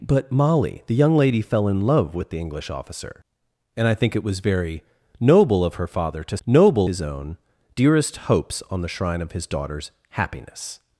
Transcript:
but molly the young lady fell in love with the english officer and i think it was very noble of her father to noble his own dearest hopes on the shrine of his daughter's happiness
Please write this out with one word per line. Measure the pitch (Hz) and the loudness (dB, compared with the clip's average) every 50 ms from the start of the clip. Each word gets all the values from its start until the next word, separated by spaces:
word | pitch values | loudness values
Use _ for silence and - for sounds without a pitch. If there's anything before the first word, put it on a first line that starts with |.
but | - - 139 135 - - | 0 0 0 0 0 0
molly | 123 135 143 151 165 151 104 71 50 - _ | 0 2 2 4 2 2 0 -2 -4 -10 _
the | - 117 | -2 2
young | 123 147 156 160 | 2 4 4 6
lady | 151 139 135 120 113 | 4 4 4 2 0
fell | 104 - - 107 104 | 0 0 0 0 2
in | 101 98 95 | 2 0 0
love | 98 117 151 151 92 73 82 | 2 2 2 2 0 0 -4
with | 87 87 _ | -8 -6 _
the | - 80 | -6 -8
english | 85 80 73 76 - - | -8 -8 -8 -10 -10 -8
officer | 76 67 64 - - - - - - - _ _ _ _ _ _ _ _ _ _ _ | -10 -10 -10 -12 -14 -14 -14 -16 -16 -20 _ _ _ _ _ _ _ _ _ _ _
and | 117 113 | -2 0
i | 117 110 | 0 2
think | - 123 113 - | 2 0 0 0
it | 107 92 | -2 -2
was | 107 92 95 | -2 -6 -2
very | 95 104 95 92 87 82 80 76 _ _ _ _ _ _ _ _ | -2 0 0 0 -2 -4 -8 -10 _ _ _ _ _ _ _ _
noble | 120 127 165 202 208 135 104 92 87 | 4 6 6 6 6 4 2 2 2
of | 85 - | 0 -2
her | - 90 | -4 -8
father | 82 - 98 82 78 73 80 78 | -6 -4 -4 -4 -4 -6 -8 -8
to | - 104 95 - | -6 -8 -6 0
noble | 117 120 156 196 214 151 107 92 | 4 6 6 6 6 4 4 0
his | 90 90 87 | 0 -2 -4
own | 82 73 71 69 71 76 85 _ _ _ _ _ _ _ _ | -6 -6 -8 -8 -10 -10 -12 _ _ _ _ _ _ _ _
dearest | - 127 143 156 156 147 - - | 2 4 4 4 4 0 -2 -8
hopes | - - - 117 82 - _ - - - _ | -10 -2 0 0 0 0 _ -12 -12 -10 _
on | 95 92 | -6 -6
the | 87 | -6
shrine | 85 - - 98 87 85 87 | -6 -6 -4 -4 -4 -2 -4
of | 85 82 - | -6 -6 -8
his | 90 85 | -10 -8
daughter's | _ 85 71 71 71 76 73 - - _ _ _ _ | _ -6 -8 -6 -6 -8 -10 -10 -14 _ _ _ _
happiness | - - 90 - - - - - - - - - - _ _ _ _ | -6 -6 -6 -4 -6 -14 -16 -18 -18 -16 -16 -16 -16 _ _ _ _